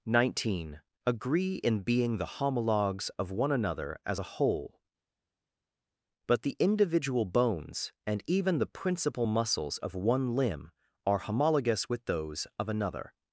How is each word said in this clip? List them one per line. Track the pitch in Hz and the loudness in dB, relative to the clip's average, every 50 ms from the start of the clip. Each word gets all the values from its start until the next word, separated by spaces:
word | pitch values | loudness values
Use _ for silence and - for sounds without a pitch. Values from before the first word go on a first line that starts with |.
| _ | _
Nineteen, | 113 113 120 123 123 90 - - 113 98 87 82 78 73 73 _ _ _ _ _ | 4 4 4 4 4 0 -2 -2 -2 -2 -2 -4 -8 -10 -14 _ _ _ _ _
agree | 123 123 107 - 127 147 180 190 185 190 | -2 -2 0 -2 0 0 0 0 -2 -4
in | - - 117 113 104 | 0 2 2 2 2
being | 92 117 120 123 120 117 117 | 2 2 2 4 4 2 0
the | 90 87 - - - | -2 -2 -4 -2 -2
homologues | 139 139 135 123 113 113 110 104 104 98 95 95 - - - - | 0 0 0 2 2 2 2 2 2 0 0 -2 -6 -8 -4 -6
of | 98 90 | -4 -4
one | 95 101 131 147 | -2 -2 0 0
another | 143 127 107 92 80 76 73 71 78 - _ | 2 0 0 0 -2 -2 -6 -6 -8 -8 _
as | - 101 | -4 -4
a | 101 95 - - - | -4 -4 -8 -2 0
whole, | 143 123 90 78 - - _ _ _ _ _ _ _ _ _ _ _ _ _ _ _ _ _ _ _ _ _ _ _ _ _ _ _ _ _ _ _ | 2 2 2 0 -4 -8 _ _ _ _ _ _ _ _ _ _ _ _ _ _ _ _ _ _ _ _ _ _ _ _ _ _ _ _ _ _ _
but | - 120 117 | 2 2 2
the | - 143 - | 2 -4 0
individual | _ 170 190 214 202 208 175 160 170 135 139 127 123 110 | _ 2 2 4 4 2 2 2 0 0 2 0 0 0
bones | 92 90 120 127 120 98 80 73 - - - - - _ _ _ | 2 2 4 4 4 2 0 -4 -8 -10 -10 -10 -10 _ _ _
and | 110 107 104 - | -4 -4 -4 -2
even | - 175 196 180 185 180 139 | 0 0 0 2 0 0 0
the | 107 - | 0 -2
principal | _ - - 185 180 175 - 151 123 127 120 | _ -4 -2 -2 -2 0 -2 -2 0 0 0
muscles | 110 107 110 113 107 - - 76 73 - | 2 2 0 0 0 -2 -4 -4 -6 -6
of | - - 92 - | -6 -8 -6 -4
one | 92 92 110 123 135 131 123 117 | 0 2 2 2 2 0 0 0
limb | 131 135 110 82 71 71 80 _ _ _ _ _ _ _ | 0 0 0 -2 -4 -8 -16 _ _ _ _ _ _ _
are | 101 101 95 - | 0 0 0 0
homologous | - 107 123 147 160 156 147 120 117 110 - - - | -2 0 2 2 4 2 2 2 2 0 0 -2 -4
with | 120 120 _ | -4 -4 _
those | - 90 80 78 78 78 - - - _ - | -2 -2 -2 -2 -4 -6 -8 -10 -10 _ -6
of | 104 101 | -4 -2
another. | 107 107 104 92 71 65 - - _ _ _ _ | -2 0 -2 -2 -4 -6 -10 -10 _ _ _ _